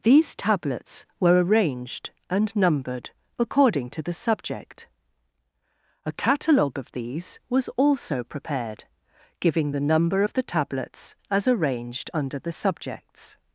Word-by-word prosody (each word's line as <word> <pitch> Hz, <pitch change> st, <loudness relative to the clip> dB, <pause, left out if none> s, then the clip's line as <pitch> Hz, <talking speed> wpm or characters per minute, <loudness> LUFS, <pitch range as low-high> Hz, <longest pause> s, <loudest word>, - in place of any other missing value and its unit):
These 285 Hz, +8 st, +7 dB
tablets -, -, -1 dB
were 180 Hz, -1 st, +6 dB
arranged 160 Hz, -, +1 dB, 0.2 s
and 210 Hz, +4 st, 0 dB
numbered 140 Hz, -, +1 dB, 0.3 s
according 235 Hz, -, +3 dB
to 155 Hz, -, -3 dB
the 175 Hz, +3 st, -4 dB
subject. 220 Hz, +5 st, -4 dB, 1.2 s
A -, -, -2 dB
catalogue 275 Hz, -, +3 dB
of 130 Hz, -, -11 dB
these 130 Hz, +9 st, -5 dB
was 255 Hz, +1 st, +2 dB
also 265 Hz, -, +2 dB
prepared, 125 Hz, -5 st, -6 dB, 0.5 s
giving 160 Hz, -4 st, +1 dB
the 145 Hz, 0 st, -1 dB
number 170 Hz, +6 st, +3 dB
of 210 Hz, -, 0 dB
the 260 Hz, -, +2 dB
tablets 140 Hz, -, -3 dB
as 200 Hz, +3 st, +2 dB
arranged 130 Hz, -, 0 dB
under 140 Hz, -3 st, -2 dB
the 170 Hz, +5 st, -5 dB
subjects. 185 Hz, -1 st, -4 dB
170 Hz, 125 wpm, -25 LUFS, 135-215 Hz, 1.2 s, These